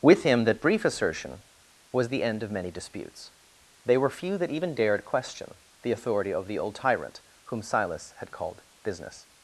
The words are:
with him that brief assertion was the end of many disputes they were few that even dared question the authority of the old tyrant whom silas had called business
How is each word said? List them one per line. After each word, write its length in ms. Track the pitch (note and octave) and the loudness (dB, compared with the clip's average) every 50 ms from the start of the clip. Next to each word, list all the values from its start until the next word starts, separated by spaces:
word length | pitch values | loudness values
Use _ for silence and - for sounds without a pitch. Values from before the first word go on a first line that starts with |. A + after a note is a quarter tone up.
| - | 10
with 220 | D3 F#3+ - - | 10 8 8 8
him 220 | D#3 B2 A#2+ A2+ | 4 4 6 4
that 160 | A2+ G#2 - | 4 2 4
brief 240 | - D#3 G#3+ G#3+ - | 2 2 2 4 2
assertion 580 | D#3 - - A2 E2+ D#2+ - - C#2+ C2 G2 - - - - - - - - - - | -2 0 0 -2 -2 -2 -4 -10 -12 -14 -16 -18 -20 -20 -20 -20 -20 -20 -20 -16 -4
was 160 | - B2+ B2 | -2 -2 0
the 160 | A#2 C#3 C3 F#2+ | 0 0 -2 0
end 180 | A#2 A2 G#2+ | -2 -2 -4
of 100 | A2+ G2+ | -4 -4
many 200 | G#2 F#2+ F2+ F2+ | -4 -4 -6 -6
disputes 600 | D#2+ F2 - - - G2+ - - - - - - - _ - _ - - - - - - _ | -8 -10 -14 -12 -12 -12 -12 -12 -16 -20 -20 -20 -20 _ -20 _ -20 -20 -20 -20 -20 -8 _
they 120 | - B2 | 4 4
were 120 | C3 C#3 C#3 | 4 4 2
few 280 | - - - F3+ G3+ | 0 -4 -6 -4 -2
that 140 | F#3 F3 D#3 | -2 -2 -2
even 220 | C#3 D#3 F3 F3 D3 | -2 -4 -4 -4 0
dared 300 | A#2+ A2+ G#2+ G#2 G2+ - | 0 2 2 2 0 0
question 500 | - - B2+ B2+ - - - - - - - - - - _ | -2 -2 -2 -2 -4 -12 -14 -14 -16 -16 -20 -20 -20 -20 _
the 100 | - A#2+ | -4 -4
authority 420 | A2 G#2 - B2 A2 G#2 F#2+ G2 F2+ | -4 -2 0 0 0 0 0 0 -2
of 140 | F#2+ F#2+ | -4 -4
the 120 | F#2+ G#2+ E2 | -4 -6 -4
old 160 | D#2+ G#2+ G#2 | -4 -6 -6
tyrant 440 | - - C3 A#2+ F2 D2 G#1+ - - - - - - _ | -2 0 0 0 0 -4 -12 -14 -18 -20 -20 -20 -20 _
whom 160 | - B2+ A2+ | -8 -8 -8
silas 520 | G2 - - A2+ G#2 F2 E2 D2+ - - - | -4 -2 0 0 0 0 -4 -8 -10 -16 -16
had 140 | - - - | -16 -16 -16
called 320 | - - E2+ E2 F2+ - - - - - | -10 -8 -8 -10 -10 -12 -20 -20 -20 -8
business 460 | - A2 F#2 E2 - - - - - _ - - | -6 -6 -6 -6 -12 -16 -18 -20 -20 _ -20 -20